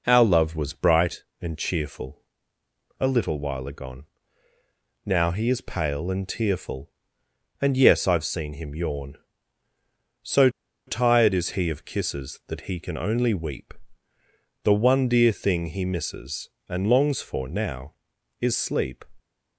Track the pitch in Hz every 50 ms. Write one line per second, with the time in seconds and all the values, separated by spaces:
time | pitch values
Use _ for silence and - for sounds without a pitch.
0 | _ 127 123 123 120 104 90 82 80 78 80 82 76 69 - _ - 87 80 82
1 | 87 87 - - _ _ _ _ - 82 80 - - - 90 80 76 71 - -
2 | 65 65 67 _ _ _ _ _ _ _ _ _ _ _ _ _ _ _ _ _
3 | 135 135 131 120 - - 78 73 73 71 67 65 65 69 71 - 67 65 64 65
4 | 71 _ _ _ _ _ _ _ _ _ _ _ _ _ _ _ _ _ _ _
5 | _ 101 95 87 85 85 85 104 113 120 127 - - - - - 80 76 71 71
6 | 82 92 95 98 95 - - - 113 104 92 85 - - 67 65 69 _ _ _
7 | _ _ _ _ _ _ _ _ _ _ _ _ 139 143 135 131 135 110 85 -
8 | - 95 90 82 80 - - 87 78 76 73 73 80 73 71 80 85 80 71 71
9 | 69 69 67 - _ _ _ _ _ _ _ _ _ _ _ _ _ _ _ _
10 | _ _ _ _ _ - - 143 135 131 - _ _ _ _ _ _ - - 110
11 | 123 120 120 120 113 107 92 92 82 - - 98 90 82 76 76 _ - - 101
12 | 95 - - 71 67 - - - _ - - - - - 92 82 - - 82 65
13 | 76 98 113 120 123 120 104 87 80 78 67 - _ _ - - - - - _
14 | _ _ _ _ _ _ _ _ _ _ _ _ _ 107 104 104 110 123 131 135
15 | 131 120 120 120 117 117 107 - - 98 90 85 85 80 73 95 92 92 92 85
16 | - - - 53 57 69 - - - _ _ _ _ - 90 90 95 107 120 131
17 | 143 147 139 - - - - 67 65 65 76 101 110 87 67 62 65 69 _ _
18 | _ _ _ _ _ _ _ _ 120 123 113 - - - 151 135 87 65 64 _
19 | - - - - _ _ _ _ _ _ _